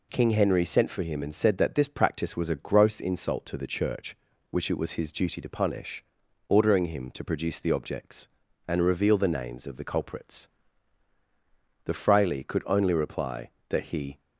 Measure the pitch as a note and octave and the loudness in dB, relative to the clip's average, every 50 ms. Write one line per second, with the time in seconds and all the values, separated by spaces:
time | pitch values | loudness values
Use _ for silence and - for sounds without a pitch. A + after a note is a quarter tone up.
0 | _ _ - - A#2+ A2+ G#2+ A2 G#2 G2+ F#2+ F2+ F2 - - B2 A2+ - - - | _ _ 0 2 2 4 4 4 4 4 4 4 2 4 2 2 2 2 -2 -6
1 | F2 E2 D#2 C#2+ C#2+ D2 D#2 - - A2 G2+ - F2+ - - - C#3+ - _ - | -4 -4 -2 -4 -4 -4 -4 2 2 2 4 4 0 0 2 0 0 0 _ 0
2 | G#2+ - - - F2+ E2+ - F2 E2+ D#2+ D#2+ C#2+ _ - G2+ G#2 G#2+ A2 - - | 0 0 2 -4 -6 -4 -2 -4 -2 -2 -2 -6 _ 4 6 6 6 6 2 -2
3 | - F#2 F#2 F2 - - C#2 - _ - - C2+ C2+ - - - E2+ C2+ A#1 - | -4 -4 -4 -2 -2 -4 -4 -4 _ -8 -8 -6 -6 -6 -2 -2 -2 -2 -4 -6
4 | - - - _ _ _ _ _ _ _ - F2+ - - F2+ E2+ E2 E2 - - | -10 -14 -14 _ _ _ _ _ _ _ -4 -4 -2 -2 -2 -2 -2 -4 -2 -4
5 | E2 D2+ - - F#2+ E2+ - - C2+ - - - G2+ E2+ B1 A1 - - - - | -6 -4 -2 -2 -2 -2 -2 -6 -10 -12 -2 -2 -2 -2 -2 -6 -10 -12 -14 -14
6 | _ _ _ _ _ _ _ _ _ _ G2 G#2 G#2+ G#2+ G#2 F#2 F2+ E2 D#2+ C#2 | _ _ _ _ _ _ _ _ _ _ 4 6 6 6 4 4 2 0 -4 -6
7 | B1+ B1+ _ - C#2+ - E2+ C#2+ D#2+ E2 - - - E2 D2+ C2+ B1 - C#2 A#1 | -8 -10 _ -12 -6 -6 -4 -2 -2 -4 -4 -2 0 0 0 0 -2 -6 -8 -8
8 | - _ - - - _ _ _ _ _ _ _ _ - E2+ F2 F2 F2+ F2+ E2+ | -10 _ -10 -10 -10 _ _ _ _ _ _ _ _ -4 0 2 2 2 2 4
9 | G2+ G#2 G#2+ F#2+ G2 F2 D#2+ C#2 B1 A#1+ A#1+ B1+ - C#2+ C2 B1+ D2 - - D#2+ | 4 2 4 4 2 0 0 -2 -4 -6 -10 -10 -10 -12 -10 -10 -8 -4 -4 -4
10 | D2+ - - - - _ - - - _ _ _ _ _ _ _ _ _ _ _ | -4 -4 -12 -12 -12 _ -14 -14 -14 _ _ _ _ _ _ _ _ _ _ _
11 | _ _ _ _ _ _ _ _ _ _ _ _ _ _ _ _ _ - E2+ - | _ _ _ _ _ _ _ _ _ _ _ _ _ _ _ _ _ -6 -6 0
12 | - - G2+ G#2 G#2 F2+ D2+ C2+ C2 - - G2 - - F#2 G2+ G2+ F#2 F2 D#2+ | 4 4 6 6 4 2 -2 -4 -6 -4 -4 -4 0 2 0 2 2 2 2 2
13 | D2+ - - - D2 C2 A#1+ A1+ A#1 - _ _ _ _ - D#2 - - - D#2 | 0 -2 -4 -6 -6 -6 -6 -8 -10 -14 _ _ _ _ -4 -4 -2 -2 -6 -4
14 | C#2+ C#2 C#2+ _ _ _ _ | -4 -6 -10 _ _ _ _